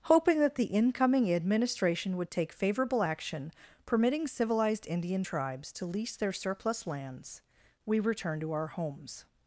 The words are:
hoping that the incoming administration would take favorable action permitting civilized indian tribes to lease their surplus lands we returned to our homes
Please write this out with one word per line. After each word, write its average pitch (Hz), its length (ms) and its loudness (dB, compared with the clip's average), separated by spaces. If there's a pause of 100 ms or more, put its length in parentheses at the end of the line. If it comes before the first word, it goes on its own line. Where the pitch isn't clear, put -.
hoping 330 360 6
that 294 160 4
the 240 100 2
incoming 247 680 2
administration 185 840 0
would 175 140 -4
take 165 200 -2
favorable 214 520 0
action 160 500 -4 (320)
permitting 254 420 2
civilized 220 600 0
indian 175 380 -2
tribes 135 500 -6
to - 140 -8
lease 202 300 -6
their 202 160 -2
surplus 196 540 -4
lands 135 560 -10 (420)
we 214 160 0
returned 190 420 -2
to 160 100 -6
our 156 160 -2
homes 147 580 -8 (200)